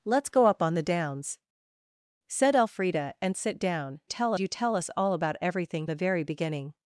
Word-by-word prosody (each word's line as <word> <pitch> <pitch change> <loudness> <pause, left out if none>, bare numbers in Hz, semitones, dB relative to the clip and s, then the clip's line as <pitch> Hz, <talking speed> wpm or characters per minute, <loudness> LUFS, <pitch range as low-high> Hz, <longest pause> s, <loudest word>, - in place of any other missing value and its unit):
"Let's 260 +6 +1
go 250 -4 +7
up 195 -4 +4
on 165 0 +2
the 165 - +1
downs," 150 -4 -2 0.9
said 275 0 +4
Elfrida, 185 - +2
"and 185 0 -1
sit 215 -3 -3
down, 155 -6 -3
tell 235 -2 -1
you 190 - 0
tell 235 +2 -1
us 175 -4 -1
all 195 0 +2
about 160 -3 -1
everything 175 -3 -2
the 160 -1 -3
very 185 +1 +1
beginning." 150 -2 -5
180 Hz, 180 wpm, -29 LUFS, 155-200 Hz, 0.9 s, go